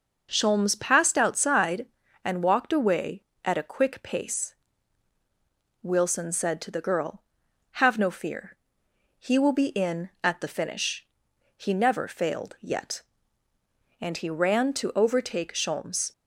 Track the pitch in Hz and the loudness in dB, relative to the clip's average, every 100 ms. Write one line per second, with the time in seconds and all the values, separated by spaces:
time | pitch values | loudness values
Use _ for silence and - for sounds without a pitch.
0 | _ _ _ - 220 208 202 - - 269 | _ _ _ 0 2 4 2 -2 4 4
1 | 330 294 214 - 285 254 165 185 254 _ | 6 2 2 2 2 2 2 -2 -8 _
2 | _ _ 185 180 175 214 - 320 214 170 | _ _ -6 0 2 2 2 2 2 2
3 | - 190 _ _ - 165 - - 262 - | -2 -10 _ _ -2 -2 -4 0 0 0
4 | - 185 - - - _ _ _ _ _ | -6 -6 -4 -6 -8 _ _ _ _ _
5 | _ _ _ _ _ _ _ _ 180 180 | _ _ _ _ _ _ _ _ 0 2
6 | 175 - 170 170 175 160 - 175 185 175 | 2 0 -4 -2 -2 -4 -6 -6 0 0
7 | 156 - _ _ _ _ _ - 262 214 | -2 -8 _ _ _ _ _ 2 2 4
8 | 190 - 165 - - - _ _ _ _ | -2 -2 -8 -8 -12 -20 _ _ _ _
9 | _ _ - 254 285 277 277 202 180 170 | _ _ 0 4 4 2 0 0 -2 -2
10 | 180 _ 175 170 151 - 160 - - - | -8 _ -2 -2 -6 -4 -4 -4 -6 -6
11 | _ _ _ _ _ _ - 190 240 226 | _ _ _ _ _ _ -2 2 2 2
12 | - - 165 - - - - - - - | -6 -4 -4 -2 -8 -14 -6 -6 -6 -14
13 | _ _ _ _ _ _ _ _ _ _ | _ _ _ _ _ _ _ _ _ _
14 | 175 160 170 156 175 214 269 269 - - | -8 -6 -6 0 2 2 0 -2 -2 2
15 | 226 247 254 175 170 - - 151 - 180 | 4 2 0 -6 -4 -4 -4 -4 -4 -6
16 | - _ | -6 _